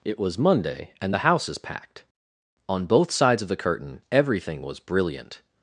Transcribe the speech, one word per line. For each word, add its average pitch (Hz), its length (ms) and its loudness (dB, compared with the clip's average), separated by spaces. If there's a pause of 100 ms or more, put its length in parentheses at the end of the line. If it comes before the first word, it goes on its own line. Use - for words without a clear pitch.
It 107 140 -4
was 92 200 -2
Monday 107 600 0
and 98 140 -2
the 98 80 -2
house 165 300 2
is 73 80 -8
packed. - 480 -14 (640)
On 95 160 -2
both 135 260 6
sides 120 320 2
of 90 60 -8
the 95 80 -2
curtain - 440 -4 (100)
everything 110 500 0
was 69 180 -10
brilliant. 85 640 -2 (220)